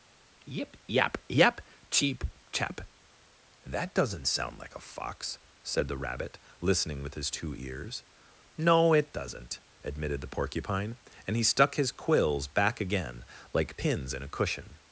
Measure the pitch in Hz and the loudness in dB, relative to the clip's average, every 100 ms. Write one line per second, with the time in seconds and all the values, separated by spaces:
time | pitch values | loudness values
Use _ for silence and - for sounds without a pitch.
0 | _ _ _ _ - 143 294 - - 113 | _ _ _ _ -8 -6 -8 -10 0 2
1 | - - - 123 208 - - - - - | 2 0 0 6 6 6 -18 -20 -2 0
2 | 139 127 - - _ - - - - _ | 0 -2 -6 -8 _ -4 -4 -6 -12 _
3 | _ _ _ _ _ _ - 95 180 - | _ _ _ _ _ _ -8 -6 0 0
4 | 131 87 69 - 58 50 - - - - | 0 0 -2 -2 -4 -8 -14 -14 -12 -8
5 | 55 - - - - _ - - 71 69 | -8 -8 -10 -10 -16 _ -2 -2 0 -2
6 | 65 62 - - - - 90 90 82 69 | -4 -4 -6 -8 -20 -2 2 2 0 -4
7 | 71 76 69 - 80 57 65 67 98 - | -6 -4 -6 -4 -6 -6 -8 -8 -8 -10
8 | - - - - - - 165 165 165 156 | -14 -20 -20 -20 -16 0 6 6 8 6
9 | 147 - 67 60 58 - _ _ 67 69 | 4 -6 -8 -10 -12 -12 _ _ -8 -4
10 | 76 71 - - 69 - 69 98 104 123 | -2 -2 -4 -4 -2 -2 -2 -2 -4 -8
11 | - - - 113 110 - 143 - 131 - | -16 -14 -4 0 2 4 4 4 -2 -2
12 | - 151 82 71 69 - 101 - 95 98 | 2 4 4 2 0 2 2 2 -2 -2
13 | 67 60 - - - 82 78 - 82 113 | -2 -8 -14 -18 -2 -2 -2 -2 -2 0
14 | 67 69 69 - 101 - - 71 _ | -2 -6 -6 -2 -2 -2 -10 -20 _